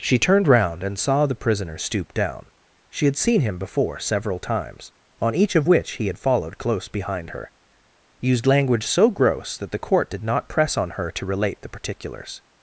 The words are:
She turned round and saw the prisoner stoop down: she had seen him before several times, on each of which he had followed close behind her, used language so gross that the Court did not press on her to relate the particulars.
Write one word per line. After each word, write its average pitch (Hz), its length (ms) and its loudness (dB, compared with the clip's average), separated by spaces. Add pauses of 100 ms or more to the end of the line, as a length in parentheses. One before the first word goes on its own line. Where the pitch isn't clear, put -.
She 131 140 2
turned 190 300 4
round 95 360 4
and 98 140 -4
saw 143 300 0
the 135 80 -2
prisoner 98 420 -2
stoop - 380 -4
down: 90 320 -4 (420)
she - 160 -2
had 143 100 2
seen 233 260 2
him 101 180 -2
before 92 400 -2
several 101 400 -2
times, 71 520 -6 (300)
on 113 140 0
each 196 200 2
of 151 140 4
which 160 280 4
he 107 120 -2
had 92 100 -2
followed 101 400 -2
close 107 300 -2
behind 92 440 -6
her, - 200 -10 (720)
used 127 260 2
language 135 400 4
so 214 240 4
gross 107 460 0
that 98 160 -8
the 104 40 -4
Court - 320 0
did 98 140 -8
not 113 260 -2
press - 280 0
on 90 140 -2
her 85 200 -4
to - 140 -8
relate 98 380 -2
the - 60 -14
particulars. - 760 -10 (200)